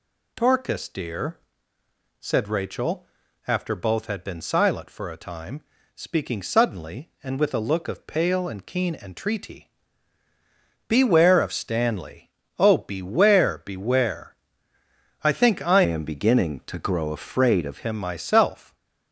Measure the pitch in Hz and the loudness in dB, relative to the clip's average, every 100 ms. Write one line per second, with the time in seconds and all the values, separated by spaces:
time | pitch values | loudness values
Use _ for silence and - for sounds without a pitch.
0 | _ _ _ - 240 254 - 101 - - | _ _ _ 0 2 2 -2 -6 -6 -8
1 | 85 85 135 - _ _ _ _ _ _ | -6 -4 -6 -8 _ _ _ _ _ _
2 | _ _ - 139 104 104 98 - 131 190 | _ _ -2 -2 0 -2 -2 -4 -4 -4
3 | _ _ _ _ - 117 - 101 110 113 | _ _ _ _ -4 -4 -2 -2 0 0
4 | - 98 98 85 - 165 202 95 - - | -2 -8 -6 -8 -2 2 2 0 -8 -10
5 | 95 80 - 85 82 147 _ _ _ - | -10 -10 -10 -10 -8 -12 _ _ _ -20
6 | - 160 - 110 - 214 233 95 80 98 | -4 -4 -2 -6 0 2 2 -2 -8 -10
7 | 165 _ 135 135 147 120 110 165 170 98 | -12 _ -8 -2 0 0 0 -2 -2 -10
8 | - 160 175 185 180 107 - 180 180 160 | -6 -2 0 -2 -4 -8 -8 -4 -4 -4
9 | 98 90 208 220 - - _ _ _ _ | -12 -8 -6 -6 -8 -18 _ _ _ _
10 | _ _ _ _ _ _ _ _ _ 233 | _ _ _ _ _ _ _ _ _ 2
11 | 262 160 175 180 98 - - 113 120 104 | 4 6 6 6 2 -4 -4 0 0 -2
12 | 76 - _ _ _ - 202 170 - 98 | -8 -14 _ _ _ 2 4 4 0 -8
13 | 92 120 208 202 120 78 - 95 107 127 | -4 2 4 4 2 -2 -8 -6 -2 0
14 | 117 85 - _ _ _ _ _ _ _ | 0 -4 -14 _ _ _ _ _ _ _
15 | _ _ 151 - 240 196 156 190 185 80 | _ _ -2 4 2 2 2 4 4 0
16 | 78 73 104 123 85 71 - 87 - 87 | -4 0 4 4 2 -4 -8 -6 -2 -2
17 | 78 78 - - 127 98 71 - 117 110 | -2 -4 -4 2 4 4 0 -6 -6 -4
18 | 92 87 - 220 170 - - _ _ _ | -6 -6 2 4 4 -2 -20 _ _ _
19 | _ | _